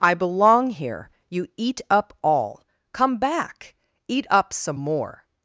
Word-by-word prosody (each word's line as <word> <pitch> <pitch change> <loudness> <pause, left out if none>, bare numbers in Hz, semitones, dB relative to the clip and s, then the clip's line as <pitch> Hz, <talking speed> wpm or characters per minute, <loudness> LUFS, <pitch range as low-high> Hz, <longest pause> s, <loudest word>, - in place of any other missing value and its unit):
I 175 0 +6
belong 210 +8 +4
here. 135 - -8 0.2
You 180 0 -5
eat 240 +3 -3
up 205 +1 +2
all, - - 0 0.3
come 260 -1 +2
back, 280 +8 -4 0.3
eat 265 +3 -2
up 195 -1 +3
some 150 -4 -4
more. 150 +1 -5
200 Hz, 145 wpm, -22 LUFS, 175-250 Hz, 0.3 s, I